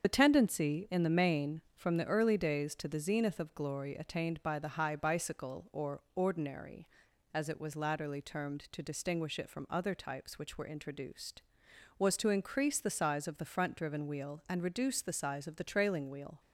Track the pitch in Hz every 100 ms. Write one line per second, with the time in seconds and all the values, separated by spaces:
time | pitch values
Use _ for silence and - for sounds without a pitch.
0 | 202 - 285 285 214 - 151 151 196 180
1 | 165 170 180 151 143 160 _ _ 180 170
2 | 151 208 226 208 165 147 147 - 151 151
3 | 156 220 220 165 156 - 147 139 139 -
4 | 151 170 165 160 160 151 151 165 156 151
5 | 156 170 - - 131 143 175 - 147 139
6 | _ - 185 175 143 135 - - 160 -
7 | _ _ _ 156 151 - 156 151 151 156
8 | 147 143 - 156 143 147 - - 151 147
9 | - 170 156 - - - 135 170 190 180
10 | - 135 - - 151 - 139 151 151 143
11 | 135 - - - _ _ - - - _
12 | 196 - 220 202 - - 285 - 208 -
13 | 156 147 156 151 156 - 180 - 156 147
14 | 147 143 139 147 - 180 180 180 269 -
15 | - - 143 143 151 156 - 202 202 170
16 | 139 139 143 156 _